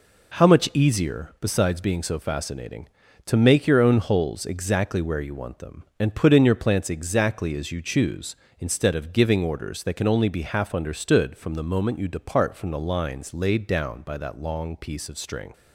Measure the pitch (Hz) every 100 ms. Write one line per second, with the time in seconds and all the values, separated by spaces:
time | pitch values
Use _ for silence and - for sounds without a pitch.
0 | _ _ _ - 175 165 - 147 143 107
1 | 80 58 80 _ 110 - 92 87 101 87
2 | - 80 - 73 - 67 58 55 - _
3 | _ _ - 113 120 143 - 131 120 120
4 | - 95 76 55 - 90 90 95 101 95
5 | 82 76 71 69 60 - - - - _
6 | 107 - 156 143 127 110 117 98 - 82
7 | 85 110 110 - 82 73 73 85 82 143
8 | 95 50 - - _ _ 87 - 107 80
9 | 78 113 113 101 85 71 53 - - 85
10 | 104 113 110 87 78 104 101 87 78 73
11 | - 143 67 - - 80 80 95 104 107
12 | 92 80 - 135 92 - 92 73 82 90
13 | 78 67 73 82 95 110 101 87 71 60
14 | - 73 69 58 80 80 82 82 - 76
15 | - 73 - 65 50 - _